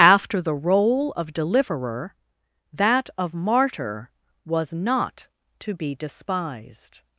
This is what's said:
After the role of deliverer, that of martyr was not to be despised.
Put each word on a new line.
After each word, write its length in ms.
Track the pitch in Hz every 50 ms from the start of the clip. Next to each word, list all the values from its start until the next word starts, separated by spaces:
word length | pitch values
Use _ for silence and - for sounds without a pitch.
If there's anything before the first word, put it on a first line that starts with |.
After 400 | 170 175 196 202 - - - 185
the 140 | 165 156 151
role 580 | 143 147 175 190 202 202 226 247 269 294 294 -
of 180 | - 165 156
deliverer, 840 | 147 165 156 165 202 262 262 - 165 135 127 120 113 120 151 196 _ _ _ _ _ _ _ _ _ _ _ _ -
that 380 | - 202 214 240 262 254 - - -
of 160 | 185 165 165
martyr 760 | 170 175 208 226 254 269 262 - - 135 107 104 107 120 - _ _ _ _ _ _ _
was 260 | 160 165 160 160 156
not 560 | 170 165 185 226 262 247 151 90 _ - - _ _ _ _ _ _ _
to 160 | - 214 196
be 200 | 165 160 143 139
despised. 1080 | - 156 147 - - - - 190 185 175 156 131 113 110 - 107 - - - - - _ _ _